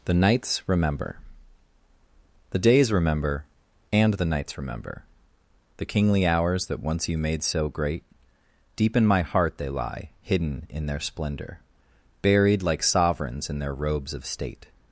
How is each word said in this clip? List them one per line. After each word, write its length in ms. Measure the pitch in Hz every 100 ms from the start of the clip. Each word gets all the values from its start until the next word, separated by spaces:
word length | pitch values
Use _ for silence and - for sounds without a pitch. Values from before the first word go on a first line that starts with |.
The 100 | -
Nights 480 | 87 95 123 - -
Remember 540 | - 90 80 71 50 - - - - _ _ _ _ _ _ _ _ _ _
The 80 | 95
days 340 | 113 131 127
remember 540 | 98 82 76 73 71 - _ _ _ _
and 220 | 104 110
the 100 | 101
nights 320 | 85 76 71 -
remember 480 | 67 60 - - - _ _ _ _ _ _ -
The 80 | 101
kingly 380 | 107 104 101
hours 440 | 90 82 85 90 -
that 120 | 76
once 300 | 65 82 -
you 80 | 80
made 240 | 78 78
so 260 | - 80 76
great, 360 | 73 73 82 _ _ _ _ _ _ _ -
Deep 200 | 110 120
in 120 | 107
my 160 | 95
heart 340 | 80 98 85 -
they 120 | 69
lie, 400 | 69 60 - - _
hidden 460 | - 92 80 65 -
in 160 | 76 76
their 140 | 71
splendor, 640 | - - 76 71 - - _ _ _ _ _ _
Buried 400 | 101 101 101 101
like 220 | 87 80
sovereigns 680 | - 95 85 82 69 67 -
in 80 | 73
their 160 | 71
robes 400 | 67 76 76 71
of 100 | 71
state. 440 | - - 62 58 - _ _